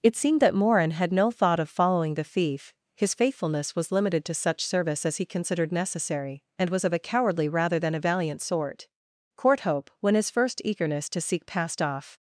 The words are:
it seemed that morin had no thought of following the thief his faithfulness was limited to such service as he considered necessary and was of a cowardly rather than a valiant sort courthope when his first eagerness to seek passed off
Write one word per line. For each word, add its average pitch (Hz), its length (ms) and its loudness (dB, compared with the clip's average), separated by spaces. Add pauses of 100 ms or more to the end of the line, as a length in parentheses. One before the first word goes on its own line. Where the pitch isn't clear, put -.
it 226 120 6
seemed 302 260 2
that 247 140 4
morin 196 360 2
had 175 220 -2
no 196 160 2
thought 175 300 2
of 156 100 -4
following 175 460 2
the 156 80 -4
thief 151 500 -4 (220)
his - 180 0
faithfulness 165 640 -2
was 165 160 -2
limited 190 340 0
to 165 80 -6
such - 320 -2
service 165 400 -2
as 156 120 -2
he 185 100 -4
considered 170 440 -2
necessary 151 720 -4 (140)
and 180 140 0
was 185 120 0
of 180 80 2
a 170 60 0
cowardly 175 500 0
rather 170 300 0
than 160 160 0
a 160 60 -2
valiant 170 420 -2
sort 156 460 -4 (500)
courthope 208 520 2 (100)
when 202 160 2
his 214 160 2
first 240 340 0
eagerness 156 420 -2
to 175 140 -4
seek - 240 -4
passed 165 380 -4
off 139 340 -6 (240)